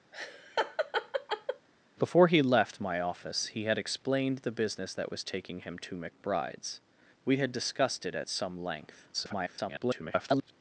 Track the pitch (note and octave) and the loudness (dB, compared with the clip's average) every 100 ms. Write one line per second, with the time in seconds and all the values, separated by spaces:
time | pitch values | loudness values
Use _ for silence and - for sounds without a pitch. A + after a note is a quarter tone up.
0 | _ - - - - - - - - A4 | _ -14 -14 -14 -4 -2 -2 -2 -2 -2
1 | - C5+ - G#4 - - _ _ _ - | -2 -6 -4 -6 -4 -8 _ _ _ -2
2 | - E3+ F3 E3 C3 A#2+ G2+ - G2 F2 | 4 8 8 8 8 6 4 -2 -2 0
3 | F2 E2+ - - - A2 G#2+ G#2+ F#2+ - | 0 -2 -6 -6 -4 -4 0 0 -2 -4
4 | - C3+ C3+ C3 B2+ A#2 G#2+ - F#2 - | 0 0 0 -2 -4 0 -2 -2 -6 -6
5 | F2 G2+ - F#2+ - F2+ F#2 F2 - F#2 | -6 -6 -6 -6 -6 -10 -8 -10 -8 -8
6 | E2+ _ G2 F2+ B1+ - - - _ _ | -8 _ -2 0 -2 -8 -10 -12 _ _
7 | - _ - C3+ C3+ B2 - - C3 - | -20 _ 2 2 2 -2 -4 2 0 2
8 | F2+ D#2+ C#2 - F#2+ F2+ F2 D#2 C#2+ - | -4 -4 -4 -4 -4 -4 -6 -6 -10 -20
9 | - - - G2+ F2+ - G2+ D2 A#2+ - | -8 -8 -4 -4 -4 -4 -6 -2 -2 -2
10 | D#2 F2+ - C3+ - _ | 0 0 2 0 0 _